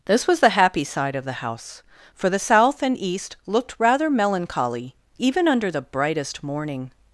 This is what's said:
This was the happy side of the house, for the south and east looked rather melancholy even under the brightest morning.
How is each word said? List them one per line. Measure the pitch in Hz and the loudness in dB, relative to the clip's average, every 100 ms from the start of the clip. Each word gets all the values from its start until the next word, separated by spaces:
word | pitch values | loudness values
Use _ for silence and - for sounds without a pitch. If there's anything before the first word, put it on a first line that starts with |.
This | - 226 | 2 2
was | - 349 | 2 4
the | 247 190 | 4 6
happy | 185 175 | 2 2
side | 143 - 139 | -4 -4 -4
of | 135 | -4
the | 131 123 | -6 -6
house, | 120 113 - - _ _ - | -8 -8 -14 -20 _ _ -20
for | _ 185 | _ -2
the | 190 | -2
south | - 214 247 277 | 4 4 4 2
and | 269 254 | -2 -2
east | 190 185 - - - | -4 -6 -8 -14 -2
looked | 214 247 - | -2 -2 0
rather | 226 269 311 | 2 2 2
melancholy | 254 202 190 175 - 123 120 127 _ _ - | 2 2 0 -2 -2 -2 -4 -10 _ _ -2
even | 254 311 339 | 0 2 2
under | 254 202 | 2 0
the | 151 | -4
brightest | 123 135 147 156 139 - | -4 -2 0 -2 -6 -8
morning. | 143 147 151 135 131 _ _ | -8 -6 -6 -8 -10 _ _